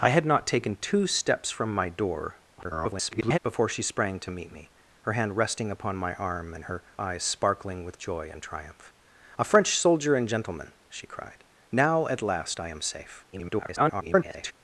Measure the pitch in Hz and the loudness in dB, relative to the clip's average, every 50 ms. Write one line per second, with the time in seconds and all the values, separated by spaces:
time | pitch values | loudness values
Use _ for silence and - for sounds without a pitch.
0 | - 120 135 170 156 156 147 - - - - 120 - 117 101 - - - - 202 | 6 6 6 6 4 4 2 2 2 0 -2 0 0 -2 -4 -4 -2 0 2 2
1 | 196 180 - - - - - - - - - - 113 107 104 98 92 87 87 - | 2 2 0 -2 0 0 0 0 -2 -8 -4 -2 -2 0 0 0 0 -2 -2 -2
2 | 107 92 82 76 78 85 - - _ _ _ - - 87 82 80 80 - 98 92 | -2 -2 0 -2 -6 -8 -10 -12 _ _ _ -12 -8 -6 -4 -2 -2 -2 -2 -4
3 | - - - 113 101 110 120 170 - 117 - - 113 104 - - 107 - - - | -6 -4 -2 -2 0 2 0 2 0 -2 2 2 0 0 0 -4 -4 -4 0 0
4 | 110 98 95 92 - - 90 90 85 - 85 78 80 - _ - _ _ _ _ | 0 0 0 -4 -6 -6 -8 -8 -8 -12 -14 -18 -18 -20 _ -20 _ _ _ _
5 | - 110 107 117 110 104 95 107 113 110 - - 117 104 98 - - 107 95 95 | -4 -2 0 0 0 0 2 2 2 2 0 -4 -4 -4 -4 -4 -2 -4 -2 -2
6 | 90 90 - - 101 92 87 87 82 82 82 80 85 - 90 87 - - - - | -2 -4 -2 -2 -4 -4 -2 -4 -6 -8 -10 -10 -8 -6 -8 -8 -8 -12 -8 -6
7 | 104 95 90 87 - - - - - 101 98 - - 98 90 90 87 90 - _ | -4 -4 -4 -4 -4 -4 -2 2 2 2 2 0 -4 -8 -8 -6 -8 -10 -12 _
8 | - - 90 82 78 78 76 78 - - - 78 76 76 - - - - _ _ | -6 -6 -4 -4 -6 -8 -12 -14 -12 -10 -10 -10 -10 -12 -16 -18 -20 -20 _ _
9 | _ _ - - - - - - 123 - - 208 185 - - - - 175 170 156 | _ _ -20 -20 -20 -12 -2 -2 2 8 8 6 8 6 0 4 6 6 6 6
10 | 143 147 143 127 120 104 113 110 110 - 87 76 67 67 - _ _ _ - - | 4 4 4 4 4 2 0 -2 -2 -4 -6 -8 -10 -14 -18 _ _ _ -16 -16
11 | - - - - - - - - - _ _ _ _ _ - 120 139 156 165 160 | -14 -12 -12 -12 -12 -12 -16 -20 -20 _ _ _ _ _ 2 4 4 4 4 2
12 | 156 123 131 123 113 101 92 82 78 - - - 85 85 80 78 - - - - | 2 2 0 0 2 0 0 0 -2 -6 -6 -6 -6 -8 -8 -6 -8 -6 -8 -8
13 | - - - - - _ - 95 87 87 - 85 - - - - 147 156 - 101 | -12 -14 -18 -20 -20 _ -10 -10 -6 -2 -2 -2 -2 -2 0 2 2 2 2 -2
14 | - - - 190 165 - - 76 - - - _ | -2 4 4 4 4 2 -8 -10 -10 -10 -10 _